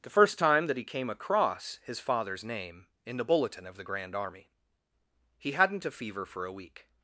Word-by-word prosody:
The - - -13
first 205 0 +7
time 155 -1 +6
that 135 - -1
he 125 - -4
came 130 0 -5
across - - 0
his - - -7
father's 100 -4 -2
name 90 -6 -8 0.2
in 120 +2 -8
the - - -2
bulletin 150 - +2
of 95 +1 -15
the 100 - -11
grand 95 0 -6
army, 95 -1 -7 0.9
he 140 - -4
hadn't 190 +4 +4
a - - -2
fever 105 -5 -7
for 90 -1 -7
a 90 - -8
week. 95 -8 -16
100 Hz, 205 wpm, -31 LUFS, 95-140 Hz, 0.9 s, first